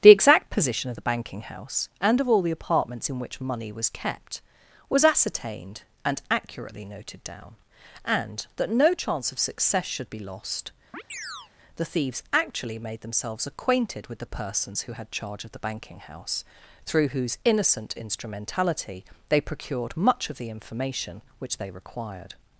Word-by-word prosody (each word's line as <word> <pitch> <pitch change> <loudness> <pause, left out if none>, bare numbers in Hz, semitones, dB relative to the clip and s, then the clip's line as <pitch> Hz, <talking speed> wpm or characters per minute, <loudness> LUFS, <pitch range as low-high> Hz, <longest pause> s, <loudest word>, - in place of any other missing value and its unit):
The 210 - +14
exact 245 +9 +11
position 125 -3 +1
of 120 - -7
the - - -12
banking 120 -4 -3
house, 125 +3 -4
and 225 +7 +5
of 265 - -1
all 220 -4 +7
the 170 -2 0
apartments 135 -8 0
in 130 -2 -4
which 125 - -8
money 115 -5 -5
was 115 +1 +1
kept, - - -6 0.5
was 275 +2 +5
ascertained 115 - +3 0.2
and - - 0
accurately 105 - -3
noted 105 +1 -13
down; - - -12 0.5
and 105 0 -1
that - - -1
no 290 +10 +6
chance - - -2
of - - -2
success 190 -2 +3
should 130 - -5
be 110 -1 -10
lost, 95 -1 -6 1.1
the 165 - -1
thieves 140 -7 -2
actually 255 - +1
made 110 0 -8
themselves 115 +1 -2
acquainted 250 - 0
with 120 -2 -10
the - - -8
persons 100 0 -2
who 120 - -10
had 110 -1 -11
charge 105 0 -6
of - - -16
the - - -15
banking 110 0 -7
house, - - -5 0.4
through 155 -3 +3
whose 125 -3 -2
innocent 210 - +4
instrumentality 110 - -3 0.2
they 150 - +6
procured 130 -4 -6
much 190 -3 +3
of 135 - -14
the 120 -2 -6
information 120 +4 -5 0.2
which - - -4
they 100 - -7
required. 95 0 -10
120 Hz, 160 wpm, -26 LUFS, 110-165 Hz, 1.1 s, The